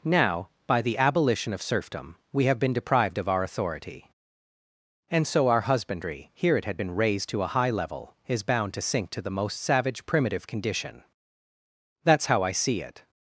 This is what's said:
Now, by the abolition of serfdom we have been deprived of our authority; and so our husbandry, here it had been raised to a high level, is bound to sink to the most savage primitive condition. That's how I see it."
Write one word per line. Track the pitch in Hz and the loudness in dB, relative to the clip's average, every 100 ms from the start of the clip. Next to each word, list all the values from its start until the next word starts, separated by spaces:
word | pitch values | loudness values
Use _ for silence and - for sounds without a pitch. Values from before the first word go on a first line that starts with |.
Now, | 156 175 113 87 98 _ | 2 2 2 0 -6 _
by | - 120 | 0 2
the | 117 110 | 2 2
abolition | 135 156 139 110 - | 4 4 2 2 -2
of | 95 | -6
serfdom | - 110 - 85 85 - _ | -2 -2 -2 -10 -10 -18 _
we | 139 | 0
have | 131 123 | 2 2
been | 131 | 0
deprived | 120 - 131 104 95 | 0 2 2 2 0
of | 92 | 0
our | 92 | 0
authority; | 92 - 92 78 - - _ _ _ _ _ _ _ _ _ _ _ | 0 -2 -4 -4 -10 -14 _ _ _ _ _ _ _ _ _ _ _
and | 165 151 | 0 2
so | 160 127 | 4 4
our | 117 | 4
husbandry, | 110 131 - 90 85 71 69 | 4 0 0 -6 -6 -10 -14
here | _ 175 131 | _ 2 2
it | |
had | 107 90 | 0 -6
been | 95 | -4
raised | 87 110 101 - | 0 0 0 -2
to | 110 | -4
a | 90 | 0
high | 131 123 | 0 0
level, | 107 82 69 55 _ - | -2 -4 -8 -12 _ -6
is | 120 | -4
bound | 98 120 101 | 0 -2 -2
to | 92 | -6
sink | - 127 90 | -4 -4 -4
to | - | -8
the | 95 95 | -6 -4
most | 101 - | -4 -4
savage | - 135 127 120 - | 0 2 0 -6 -2
primitive | 160 120 95 - | 0 0 -2 -6
condition. | 113 107 95 131 117 _ _ _ _ _ _ _ _ _ _ | -4 -4 -4 -8 -16 _ _ _ _ _ _ _ _ _ _
That's | 165 156 - | 4 4 4
how | 117 | 2
I | 92 | 2
see | 95 - 101 | 0 -2 -2
it." | 73 - _ _ | -4 -14 _ _